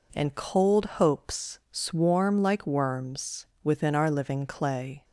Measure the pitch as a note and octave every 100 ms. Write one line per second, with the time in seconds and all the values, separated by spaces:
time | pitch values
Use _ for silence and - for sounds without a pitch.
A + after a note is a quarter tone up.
0 | _ D3+ D3 - - F#3 G3 G#3 G3+ -
1 | D#3+ C#3 - - - - _ - - E3
2 | E3+ F3+ G3 G3+ G3 G3+ - C#3+ C3+ C3
3 | C3 C3+ - - - _ D3+ D3 D3+ D3
4 | D#3 C#3+ C3+ C#3 C3+ - D3 C3 C3 C3
5 | _